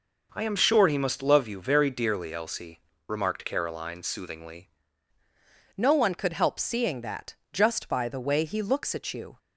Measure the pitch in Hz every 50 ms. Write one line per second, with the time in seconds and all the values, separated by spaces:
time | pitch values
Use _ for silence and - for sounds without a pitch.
0 | _ _ _ _ _ _ - - 220 220 208 185 - - 233 220 202 160 147 139
1 | 139 127 - - 135 139 147 147 123 110 101 95 90 123 143 147 147 143 123 127
2 | 117 110 104 95 87 80 80 85 82 80 - - 87 85 82 _ _ _ _ _
3 | _ - 107 107 101 92 87 - - - 101 92 85 85 82 80 82 85 85 87
4 | 85 - - 104 92 82 82 80 82 82 82 85 90 _ _ _ _ _ _ _
5 | _ _ _ _ _ _ _ _ _ _ _ _ _ _ _ - 214 269 320 302
6 | 240 190 175 - - 175 160 160 185 147 - - - - - 240 247 190 139 123
7 | 113 110 101 - - - - _ _ _ - 175 208 233 226 - - - 143 127
8 | 120 120 139 131 123 139 143 151 165 151 208 214 208 196 254 - - - - 139
9 | - - - 120 98 87 120 _ _ _ _